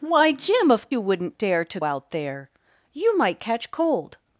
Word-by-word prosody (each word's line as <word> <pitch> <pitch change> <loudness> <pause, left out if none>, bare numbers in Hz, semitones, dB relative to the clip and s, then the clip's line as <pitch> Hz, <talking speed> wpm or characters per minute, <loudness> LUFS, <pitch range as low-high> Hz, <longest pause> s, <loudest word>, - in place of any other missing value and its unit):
"Why, 310 0 +5
Jim, 360 - +3
of 230 +2 +1
you 260 - 0
wouldn't 190 -3 -2
dare 180 -6 0
to - - -9
out 140 -2 -4
there. 140 -4 -7 0.4
You 430 +8 +1
might 180 - +1
catch 230 +1 -4
cold." 325 0 -2
230 Hz, 180 wpm, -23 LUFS, -, 0.4 s, Why